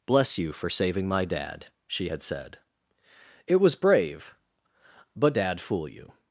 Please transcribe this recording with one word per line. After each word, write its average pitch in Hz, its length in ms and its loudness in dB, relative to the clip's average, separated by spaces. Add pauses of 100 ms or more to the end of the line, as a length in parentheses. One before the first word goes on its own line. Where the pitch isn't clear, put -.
"Bless 131 320 4
you 82 140 -4
for - 180 -6
saving 95 380 -2
my 95 180 0
dad!" 80 420 -8 (200)
she 87 220 -6
had 80 120 -6
said. - 360 -10 (920)
"It 180 100 2
was 190 180 6
brave.... 95 600 2 (800)
But 139 180 2
dad 92 260 0
fool 82 280 -4
you. - 260 -18 (160)